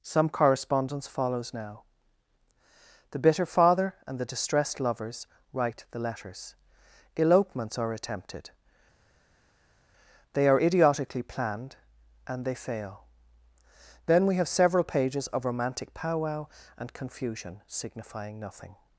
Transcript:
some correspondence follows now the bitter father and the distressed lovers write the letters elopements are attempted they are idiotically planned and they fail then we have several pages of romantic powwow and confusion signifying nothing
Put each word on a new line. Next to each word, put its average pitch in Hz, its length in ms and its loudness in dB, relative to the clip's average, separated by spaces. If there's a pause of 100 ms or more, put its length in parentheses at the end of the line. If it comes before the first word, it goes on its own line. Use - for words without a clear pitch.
some 160 260 2
correspondence 139 760 2
follows 127 460 -4
now 107 300 -10 (1300)
the 139 80 -6
bitter 160 260 4
father 180 500 4 (120)
and 135 120 -8
the 127 60 -2
distressed - 540 -2
lovers 117 480 -4 (260)
write 120 380 -4
the 120 80 -8
letters 113 560 -8 (600)
elopements 160 600 2
are 113 160 -2
attempted - 580 -10 (1800)
they 139 160 4
are 135 120 6
idiotically 151 680 4
planned 117 520 -6 (520)
and 127 180 -6
they 131 100 -2
fail 107 500 -8 (1000)
then 180 220 4
we 190 80 2
have 180 140 0
several 180 340 4
pages 135 460 0
of 123 160 -4
romantic 123 500 -4
powwow 156 540 -4 (300)
and 120 140 -10
confusion 110 760 -8
signifying 107 720 -12
nothing 98 360 -14 (220)